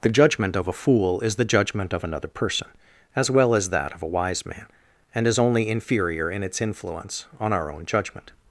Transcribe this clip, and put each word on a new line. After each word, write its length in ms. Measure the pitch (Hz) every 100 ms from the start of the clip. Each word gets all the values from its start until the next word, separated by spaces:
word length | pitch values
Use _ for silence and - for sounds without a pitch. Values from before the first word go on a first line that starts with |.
The 80 | -
judgment 460 | 113 156 - 98
of 120 | 95 90
a 60 |
fool 480 | - - 123 92 90
is 140 | 110
the 100 | 101
judgment 480 | 123 107 101 104 92
of 100 | 87
another 240 | 85 76 -
person, 400 | - 104 - - - _ _ _
as 140 | - 127
well 240 | 131 123
as 160 | 113 90
that 240 | 85 71
of 80 | -
a 60 | 80
wise 400 | 90 90 90 -
man, 180 | - - _ _ _ _
and 140 | 117 117
is 100 | 113
only 320 | 120 117 110
inferior 600 | 113 - 117 87 80 82
in 100 | 98
its 180 | 95 -
influence 680 | 110 98 90 82 98 - - -
on 140 | 107
our 180 | 98 76
own 140 | 76
judgment. 460 | 87 113 98 - - _ _